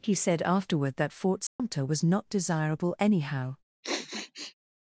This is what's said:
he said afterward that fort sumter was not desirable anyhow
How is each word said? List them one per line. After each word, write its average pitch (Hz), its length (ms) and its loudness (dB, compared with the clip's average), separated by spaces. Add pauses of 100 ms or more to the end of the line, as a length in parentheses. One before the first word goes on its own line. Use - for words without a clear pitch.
he 208 120 2
said 175 260 2
afterward 165 540 0
that 147 180 -2
fort 190 300 0
sumter 156 420 -4
was 147 180 0
not 175 260 2
desirable 165 680 0
anyhow 143 580 2 (1300)